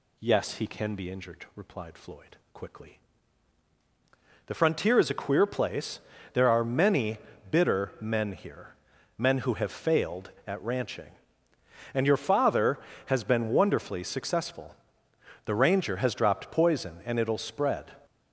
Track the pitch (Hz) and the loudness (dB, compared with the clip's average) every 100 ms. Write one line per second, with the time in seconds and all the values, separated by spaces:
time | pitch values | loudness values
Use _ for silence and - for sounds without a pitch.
0 | _ _ 113 107 - - 107 - 107 98 | _ _ 2 2 2 -6 -6 -4 -4 -4
1 | 90 95 87 82 - - 95 - 85 82 | -6 -8 -12 -16 -18 -18 -14 -12 -12 -14
2 | - 76 - - _ - - - - - | -16 -16 -18 -20 _ -14 -14 -14 -20 -20
3 | _ _ _ _ _ _ _ _ _ _ | _ _ _ _ _ _ _ _ _ _
4 | _ _ _ _ - 107 160 156 208 247 | _ _ _ _ -10 0 0 2 2 4
5 | 147 - - 143 202 - 101 110 - - | 2 -2 0 2 2 0 -2 -2 -8 -14
6 | - - - 127 127 117 117 127 196 170 | -18 -20 -6 2 4 4 2 2 2 2
7 | 110 110 - - - 160 156 98 98 - | 0 -6 -12 -20 0 2 4 2 -2 -6
8 | 107 110 107 92 80 76 - - _ _ | -2 -2 -2 -6 -14 -16 -20 -20 _ _
9 | _ - 127 135 131 110 107 - - 160 | _ 0 2 2 0 -2 -4 -2 2 2
10 | 85 90 95 - - 98 104 127 117 - | 2 -6 -12 -16 -10 -8 -4 -4 -6 -10
11 | 80 85 _ _ _ _ _ - - 131 | -16 -20 _ _ _ _ _ -20 -6 0
12 | 139 143 - 202 262 117 113 135 - - | 2 2 4 4 4 4 2 0 -10 -20
13 | - 131 104 120 113 135 202 131 - 95 | -2 -2 2 2 4 2 4 2 -2 -6
14 | 90 131 - 170 - - 76 - _ _ | -6 -8 -2 -4 -4 -12 -16 -20 _ _
15 | _ _ - - - 104 139 190 - 95 | _ _ -20 -14 -4 2 4 4 0 0
16 | 123 - 107 98 - - 170 147 90 85 | -2 2 2 2 -2 2 2 2 -4 -10
17 | 120 120 113 110 - - 143 85 - - | -4 -2 0 -2 -6 -4 -2 -2 -8 -20
18 | - _ _ | -20 _ _